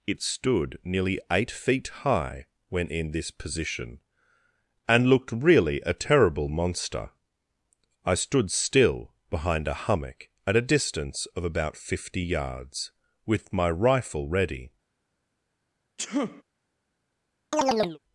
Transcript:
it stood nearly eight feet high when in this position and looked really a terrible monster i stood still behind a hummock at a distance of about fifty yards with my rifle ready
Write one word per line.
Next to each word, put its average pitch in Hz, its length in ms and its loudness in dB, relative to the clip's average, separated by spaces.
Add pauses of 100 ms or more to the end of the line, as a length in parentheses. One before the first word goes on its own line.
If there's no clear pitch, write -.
it 95 140 -4
stood 85 600 -2
nearly 92 360 0 (120)
eight 98 200 0
feet 131 360 -2 (160)
high 71 420 0 (240)
when 87 180 -2
in 80 240 -2
this 78 200 -4
position 73 680 -8 (880)
and 120 200 6
looked 127 240 4
really 113 540 4
a 87 80 0
terrible 82 560 4
monster 80 640 -4 (920)
i 180 120 2
stood 131 360 0
still 73 640 0 (160)
behind 80 380 -2
a 73 60 -4
hummock 73 560 -4 (180)
at 98 80 0
a 120 120 2
distance 82 680 -2
of 87 100 -4
about 80 320 -2
fifty - 440 -6
yards 69 720 -6 (340)
with 107 260 -2
my 87 180 2
rifle 90 580 0
ready 80 440 -2 (3500)